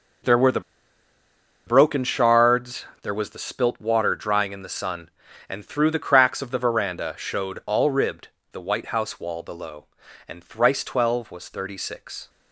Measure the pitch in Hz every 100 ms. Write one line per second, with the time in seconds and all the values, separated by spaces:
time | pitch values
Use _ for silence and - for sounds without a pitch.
0 | _ _ - 120 131 110 - _ _ _
1 | _ _ _ _ _ _ - 120 156 143
2 | 127 - 117 117 120 123 123 - - _
3 | 107 101 101 - - - 120 - 110 113
4 | 104 90 107 104 101 98 95 - 98 87
5 | 82 _ _ - - 101 101 147 156 151
6 | - 135 127 - 123 123 123 113 98 85
7 | 82 78 - 104 98 95 - 107 143 135
8 | 110 82 - _ _ 95 87 107 - 117
9 | 110 - 85 85 82 85 82 76 _ _
10 | - - - 87 _ 107 120 139 - 131
11 | 117 120 117 90 - 101 95 98 - -
12 | - - - _ _